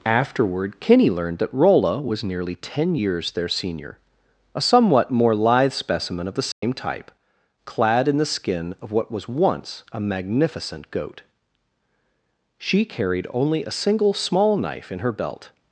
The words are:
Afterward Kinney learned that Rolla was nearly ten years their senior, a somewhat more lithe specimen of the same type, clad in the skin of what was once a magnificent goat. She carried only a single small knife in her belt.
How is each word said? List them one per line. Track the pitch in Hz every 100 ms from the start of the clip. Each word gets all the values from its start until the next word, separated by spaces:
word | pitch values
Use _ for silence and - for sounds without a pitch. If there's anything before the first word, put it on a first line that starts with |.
Afterward | 110 117 143 - 107 90 98 -
Kinney | - 254 202
learned | 87 85 85
that | -
Rolla | 131 180 170 87 110
was | 147 107
nearly | 98 90 90
ten | 90 - 143 170
years | 156 101 85 -
their | - 87
senior, | - 95 80 71 - _ _ _ _ _
a | -
somewhat | - 240 220 131 -
more | 120 117
lithe | 107 110 123 135
specimen | - - 85 - 87 92
of |
the | -
same | - - 113
type, | 127 95 67 - _ _ _ _ _ -
clad | - 110 120 139
in | 143
the | 151
skin | - - 87 85 92
of | 104
what | 107 -
was | 107 107
once | 131 185 98 - - _
a | 110
magnificent | 104 95 92 117 160 - - 80 -
goat. | 90 73 - _ _ _ _ _ _ _ _ _ _ _ _ _ _
She | - 190 220
carried | - 95 90 -
only | 123 147 156
a | -
single | - - 214 208
small | 196 - 185 208 202
knife | 87 62 -
in | 92
her | 120
belt. | 110 80 - - _ _